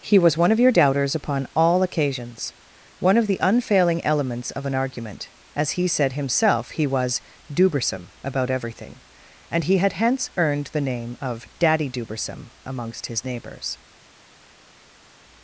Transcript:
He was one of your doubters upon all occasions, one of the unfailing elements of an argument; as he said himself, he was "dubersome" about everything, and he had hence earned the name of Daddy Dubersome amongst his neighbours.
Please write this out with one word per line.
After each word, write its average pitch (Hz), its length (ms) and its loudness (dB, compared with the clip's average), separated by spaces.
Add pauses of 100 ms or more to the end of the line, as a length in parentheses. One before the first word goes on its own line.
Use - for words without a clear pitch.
He 208 140 6
was 170 200 6
one 170 140 4
of 220 80 2
your 247 120 6
doubters 139 460 4
upon 139 400 -2
all 170 280 4
occasions, 127 720 -4 (460)
one 190 180 4
of 226 100 2
the 196 140 0
unfailing 185 640 2
elements 131 460 0
of 135 140 -6
an 139 80 -2
argument; 131 560 -6 (260)
as 147 160 -2
he 180 180 -2
said 135 240 2
himself, 139 580 0
he 151 160 -2
was 127 340 -2 (320)
"dubersome" 135 560 0 (140)
about 131 260 -2
everything, 123 520 -6 (500)
and - 140 -2
he 180 140 2
had 190 140 2
hence 233 440 -2
earned 147 300 0
the 151 140 -4
name 120 380 -6
of 120 300 -8 (120)
Daddy 156 280 2
Dubersome 113 640 -8 (160)
amongst 123 400 -8
his 120 160 -6
neighbours. - 560 -10 (1600)